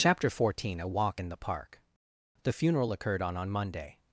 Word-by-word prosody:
CHAPTER 175 +1 +6
fourteen 105 -5 +1
A 90 - -4
WALK 100 0 +1
IN 90 -2 -5
THE 85 - -8
PARK - - -6 0.6
THE - - +3
funeral 145 -9 +3
occurred 95 0 -1
on 90 -1 -1
on 90 +2 -3
Monday. 100 -2 -4
100 Hz, 190 wpm, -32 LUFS, 90-110 Hz, 0.6 s, CHAPTER